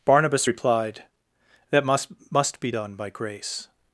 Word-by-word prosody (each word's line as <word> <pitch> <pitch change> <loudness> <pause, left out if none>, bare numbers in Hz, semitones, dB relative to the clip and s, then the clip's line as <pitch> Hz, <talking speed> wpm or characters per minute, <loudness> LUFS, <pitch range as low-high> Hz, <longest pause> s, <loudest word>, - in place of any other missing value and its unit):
Barnabas 140 -2 +6
replied, 115 -3 0 0.7
"That 145 -1 +6
must 135 +1 +1 0.2
must 140 0 +2
be 125 -3 -3
done 105 -4 -5
by 105 -2 -8
grace." 105 -1 -7
120 Hz, 135 wpm, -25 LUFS, 110-140 Hz, 0.7 s, Barnabas